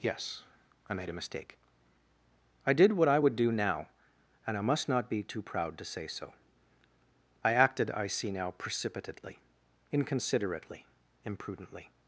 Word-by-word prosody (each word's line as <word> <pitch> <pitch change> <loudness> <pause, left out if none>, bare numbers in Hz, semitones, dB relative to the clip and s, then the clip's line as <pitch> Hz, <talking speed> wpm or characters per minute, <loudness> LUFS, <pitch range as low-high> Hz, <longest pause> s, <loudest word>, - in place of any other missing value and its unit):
Yes, - - -3 0.5
I 105 - -2
made 90 -1 -6
a - - -6
mistake. 85 - -9 1.1
I - - +6
did 190 +9 +8
what 165 -5 +5
I 140 +1 +7
would 145 -2 +5
do 120 -1 +3
now, 105 -3 0 0.6
and 110 - -2
I 100 - -3
must 145 +9 +1
not 125 -3 +1
be 105 -1 -1
too - - -8
proud 80 -1 -4
to - - -11
say - - -7
so. - - -8 1.1
I 115 - +5
acted, 130 +1 +5
I 105 - -2
see 105 +1 -2
now, 95 -2 -3
precipitately, 90 - -6 0.5
inconsiderately, 140 -3 -1 0.4
imprudently. 100 -2 -10
115 Hz, 150 wpm, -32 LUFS, 100-140 Hz, 1.1 s, did